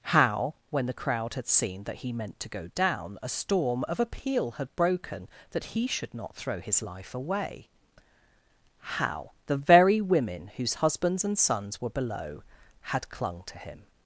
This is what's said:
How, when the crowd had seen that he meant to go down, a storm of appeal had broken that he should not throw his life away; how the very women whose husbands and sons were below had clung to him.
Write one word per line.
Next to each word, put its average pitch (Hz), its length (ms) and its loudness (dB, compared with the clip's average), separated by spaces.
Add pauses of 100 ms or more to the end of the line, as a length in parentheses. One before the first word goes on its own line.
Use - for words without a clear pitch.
How, 127 520 2 (160)
when 135 160 2
the 127 60 -2
crowd 117 420 -2
had 127 120 -4
seen 95 360 0
that - 140 -6
he 123 140 -6
meant 113 280 -6
to - 100 -8
go 90 240 -8
down, 104 480 -2
a - 80 -6
storm 131 540 0
of 170 160 -2
appeal 233 520 0
had - 240 -8
broken 175 540 -2 (220)
that - 140 -2
he 233 200 -2
should - 280 -6
not 113 220 -10
throw 104 240 -4
his 101 220 0
life 95 320 -10
away; 160 540 -6 (1120)
how - 540 -4 (120)
the 143 120 0
very 180 440 8
women 127 560 2
whose 123 180 -2
husbands 175 480 2
and 202 140 0
sons 101 420 0
were 123 100 -4
below 95 540 -6 (380)
had - 280 -4
clung 90 360 -6
to - 120 -12
him. 76 280 -14 (200)